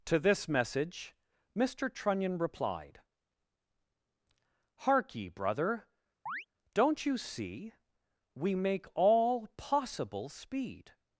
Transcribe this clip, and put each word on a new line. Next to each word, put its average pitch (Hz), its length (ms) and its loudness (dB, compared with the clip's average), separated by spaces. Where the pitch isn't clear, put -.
To 165 140 4
this 190 280 2
message 143 680 -2
Mister 254 340 0
Trunnion 190 520 -2
replied, 92 600 -4
"Hark - 360 2
ye, 101 160 -6
brother, 127 600 -2
don't 294 320 4
you 277 100 0
see 120 560 -8
we 180 200 -2
make 190 400 -2
all 226 640 4
possible 135 720 -4
speed? 208 640 -10